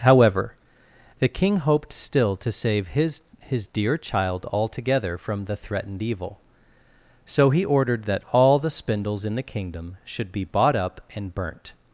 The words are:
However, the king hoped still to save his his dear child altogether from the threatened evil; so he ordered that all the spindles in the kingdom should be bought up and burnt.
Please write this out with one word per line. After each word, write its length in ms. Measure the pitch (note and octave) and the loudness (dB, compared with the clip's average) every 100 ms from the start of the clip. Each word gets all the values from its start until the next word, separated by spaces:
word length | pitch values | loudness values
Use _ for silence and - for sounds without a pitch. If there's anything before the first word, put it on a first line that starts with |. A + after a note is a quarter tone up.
However, 540 | A#2+ C3 A2+ F#2+ G#2+ _ _ _ _ _ - _ | 8 8 8 4 -4 _ _ _ _ _ -20 _
the 80 | C3 | -2
king 300 | - G3 G3+ | 2 2 2
hoped 360 | D3 D3+ - | 2 0 0
still 420 | - - C#3 A2 G2 | -8 -2 2 2 0
to 140 | A#2+ | -4
save 360 | - A#2 G#2+ F#2 | -2 0 0 -2
his 340 | C#3+ D#3+ D3+ _ - | -2 -2 -4 _ -20
his 220 | - B2+ F#2+ | -6 -6 -4
dear 320 | A2 G#2 D#3+ | -2 0 -2
child 480 | - G#2 F#2 F#2 - | -2 -2 -2 -4 -4
altogether 640 | G#2 A2 - A#2+ C3+ G2 F2 | -2 -2 -4 -2 -2 -2 -6
from 260 | - G#2 | -6 -6
the 140 | G2 G#2 | -6 -8
threatened 440 | - G2+ G2 F#2+ | -6 -8 -6 -6
evil; 380 | A2 G2 F2+ - _ _ _ _ _ _ _ _ - | -6 -6 -8 -12 _ _ _ _ _ _ _ _ -4
so 240 | - C#3 | 4 4
he 160 | D3+ G3 | 4 2
ordered 400 | C#3+ B2 A#2 G#2 | 0 2 -2 -2
that 180 | G2 - | -4 0
all 280 | B2+ C3 C#3+ | 4 6 4
the 100 | D#3 | 0
spindles 560 | - - G#2 G2+ G#2 G#2 | -6 -4 -4 -4 -4 -4
in 100 | A2+ | -6
the 80 | |
kingdom 540 | C3 A2 F#2 E2 E2+ F#2 - | -6 -8 -8 -10 -12 -16 -12
should 260 | - G2+ | -8 -6
be 140 | G2 F#2 | -6 -4
bought 320 | G2 C3 B2 | 2 2 2
up 240 | F#2 - - G#2 | -4 -6 -14 -10
and 180 | G2 | -8
burnt. 400 | F#2 E2+ - - - _ | -6 -8 -10 -20 -20 _